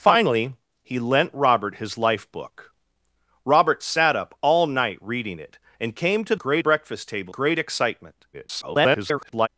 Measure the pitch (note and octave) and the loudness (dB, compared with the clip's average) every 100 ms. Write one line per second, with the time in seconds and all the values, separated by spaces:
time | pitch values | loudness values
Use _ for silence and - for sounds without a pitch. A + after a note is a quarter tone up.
0 | - A#3 F#3 A#2 B2 C3 _ _ _ B2+ | 6 4 4 2 -2 -8 _ _ _ -6
1 | A#2 C3+ F3+ C#3 C#3 A#2 G2+ - G#2+ A2+ | 0 0 0 0 2 2 0 -8 -10 -2
2 | A2+ G#2+ - E2 C2 - - _ _ _ | 0 0 -6 -14 -14 -18 -20 _ _ _
3 | _ _ _ _ C3 D3+ D#3+ C#3+ - E3 | _ _ _ _ 2 4 4 0 -2 2
4 | D#3+ A#2 F2+ - C#3+ E3+ E3 C3 A#2+ F#2 | 2 2 -6 -2 2 2 2 0 -2 -4
5 | G2 A#2+ G#2+ E2+ D2 - _ _ A#2 A2+ | -8 -8 -6 -10 -14 -20 _ _ -8 -4
6 | E3+ G#3+ A3 G#3+ C3+ D#3 D#3 D3+ - A2 | -2 -2 -2 -4 0 0 2 0 -2 -12
7 | - G#2 F#2 F#2 C#3+ D#3+ D#3 - A#2+ - | -8 -10 -8 -4 -2 -2 -6 -2 -4 -4
8 | D#2+ _ _ C#2+ - - - - D3+ - | -18 _ _ -20 -14 -12 -4 2 2 2
9 | G2 C#3+ - A2+ A2+ | -2 -4 -4 -2 -2